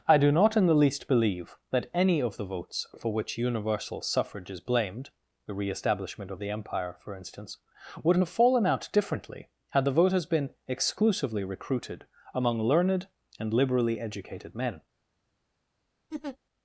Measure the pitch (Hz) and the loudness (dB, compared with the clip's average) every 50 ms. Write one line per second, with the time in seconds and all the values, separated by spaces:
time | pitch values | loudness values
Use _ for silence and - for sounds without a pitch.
0 | _ - 156 147 139 147 143 160 196 220 - 226 190 175 156 151 147 139 131 - | _ 6 6 8 8 6 6 6 4 6 6 4 6 6 6 6 6 4 4 -2
1 | - - 131 120 117 107 92 87 85 - - _ _ _ - 127 101 - - 175 | -2 2 2 4 4 2 0 -2 -8 -12 -16 _ _ _ -2 -2 -2 -2 -2 0
2 | 190 190 175 151 127 113 - - 104 92 95 90 85 _ - - - - - - | 2 2 2 2 0 -2 -4 -6 -6 -6 -4 -6 -6 _ -8 -10 -10 -10 -16 -6
3 | - 117 107 110 104 - - 117 120 123 120 113 104 107 107 104 - - - 95 | -4 -2 -2 -2 -4 -4 -4 -2 -2 0 0 -2 -2 -2 -2 -2 -4 -8 -8 -8
4 | - - - 127 123 - - 101 90 - 95 90 _ - 123 120 110 95 95 117 | -6 -2 -2 -2 -2 -2 -8 -12 -10 -10 -12 -10 _ -2 0 0 0 -2 -6 -10
5 | 135 - _ _ _ _ _ _ _ - 98 98 101 98 92 - - 120 104 98 | -12 -14 _ _ _ _ _ _ _ -8 -4 -4 -2 -2 -4 -2 -2 -2 -2 -2
6 | 98 - - - 101 95 95 90 101 101 104 110 104 - - 95 90 90 90 _ | -4 -10 -8 -12 -10 -10 -8 -8 -6 -6 -6 -8 -8 -6 -6 -4 -4 -6 -10 _
7 | _ - 98 95 90 - - - 107 - - _ _ _ _ - - - - - | _ -12 -12 -12 -12 -14 -14 -14 -14 -14 -16 _ _ _ _ -20 -20 -18 -16 -2
8 | - 160 180 180 180 - - - 240 247 262 240 214 175 - - - - - 208 | 2 2 4 4 2 0 2 2 2 4 4 2 2 2 0 -2 -4 0 0 0
9 | - - - 110 - - - - - _ _ _ _ _ - 139 131 139 131 156 | 0 0 -6 -6 -6 -12 -14 -14 -14 _ _ _ _ _ 0 0 2 2 4 4
10 | 180 190 190 185 - _ 165 151 143 131 _ _ _ - 127 - - - - - | 4 4 2 0 0 _ -2 -2 -2 -4 _ _ _ -8 -6 -4 -4 -4 0 2
11 | 208 220 190 - - 117 110 104 98 92 95 - - - 135 123 - - 92 73 | 2 2 2 0 -4 -4 -2 -4 -4 -4 -6 -8 -4 -4 -4 -4 -2 -6 -12 -12
12 | - _ _ _ _ - - 131 127 120 117 113 110 117 143 170 180 185 190 185 | -12 _ _ _ _ -8 -4 -2 0 0 0 0 0 2 2 2 2 2 0 -2
13 | 180 _ _ _ _ _ _ - 113 110 110 120 139 131 123 123 120 117 113 - | -4 _ _ _ _ _ _ -8 -4 0 2 2 2 2 2 0 0 0 -2 -4
14 | 117 107 104 101 - - 98 92 - - - 113 131 123 95 - _ _ _ _ | -6 -8 -8 -10 -10 -10 -12 -12 -12 -12 -8 -6 -6 -6 -6 -8 _ _ _ _
15 | _ _ _ _ _ _ _ _ _ _ _ _ _ _ _ _ _ _ _ _ | _ _ _ _ _ _ _ _ _ _ _ _ _ _ _ _ _ _ _ _
16 | _ _ 320 285 - 285 240 _ _ _ _ _ | _ _ -12 -10 -10 -10 -12 _ _ _ _ _